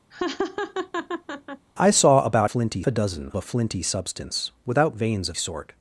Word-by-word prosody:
I 195 +3 +7
saw 135 -8 +7
about 110 -3 +3
flinty 115 +1 -1
a 140 - +3
dozen 95 - -3
a - - -2
flinty 110 -7 -3
substance, - - -3
without 145 +5 +2
veins 110 -6 -2
of 85 - -11
sort. - - -5
115 Hz, 135 wpm, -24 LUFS, 100-125 Hz, -, I